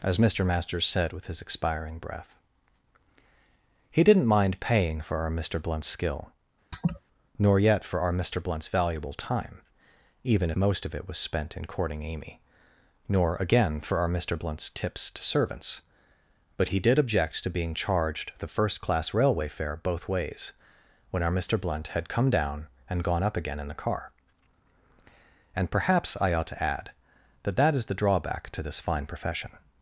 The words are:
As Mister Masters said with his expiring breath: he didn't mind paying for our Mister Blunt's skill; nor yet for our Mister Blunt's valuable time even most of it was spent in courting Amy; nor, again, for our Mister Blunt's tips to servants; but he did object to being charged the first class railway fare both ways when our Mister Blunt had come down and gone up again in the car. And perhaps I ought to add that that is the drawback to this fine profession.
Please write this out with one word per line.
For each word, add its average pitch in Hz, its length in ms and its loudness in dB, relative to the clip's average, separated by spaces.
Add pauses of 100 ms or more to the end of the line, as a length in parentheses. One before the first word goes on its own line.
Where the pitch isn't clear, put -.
As 90 140 2
Mister 107 260 4
Masters 90 440 0
said 82 260 2
with 90 140 -12
his 92 140 -6
expiring 80 580 -4
breath: - 400 -12 (1500)
he 160 120 4
didn't 190 220 8
mind 101 340 6
paying 87 400 2
for 80 200 -6
our 80 100 -2
Mister 80 300 -2
Blunt's 78 280 -2
skill; - 440 -4 (1080)
nor 101 200 6
yet 104 280 4
for 85 160 -4
our 87 100 0
Mister 90 300 -2
Blunt's 82 260 -4
valuable 82 460 -2
time - 480 -6 (600)
even 90 320 2
most 98 300 2
of 80 80 -6
it 76 140 -8
was 80 100 -6
spent - 400 -2
in 80 80 -8
courting 76 380 -4
Amy; 78 360 -10 (680)
nor, 90 280 4
again, 90 440 2
for 85 160 -2
our 85 120 2
Mister 87 260 -2
Blunt's 80 340 -4
tips - 400 -4
to - 140 -6
servants; - 580 -2 (760)
but 95 120 2
he 95 120 0
did 127 180 4
object 107 420 0
to - 80 -4
being 85 240 -2
charged 80 680 -2
the 82 100 -6
first - 320 0
class 82 320 0
railway 104 340 2
fare 76 300 -6
both 87 320 -4
ways 90 420 -4 (600)
when 87 120 0
our 85 80 2
Mister 90 260 0
Blunt 80 320 -4
had - 200 -4
come 131 200 2
down 76 380 0 (220)
and 87 160 -2
gone 87 180 2
up 104 140 0
again 73 240 -6
in 73 80 -8
the 73 60 -8
car. - 360 -6 (1400)
And 92 160 -2
perhaps - 480 2
I 92 140 4
ought 82 140 0
to - 140 -8
add 76 300 -2 (520)
that 98 140 -2
that 147 180 4
is 123 100 -2
the 98 100 -4
drawback 95 540 0
to - 140 -6
this 76 180 -2
fine 73 260 -2
profession. - 440 -6 (300)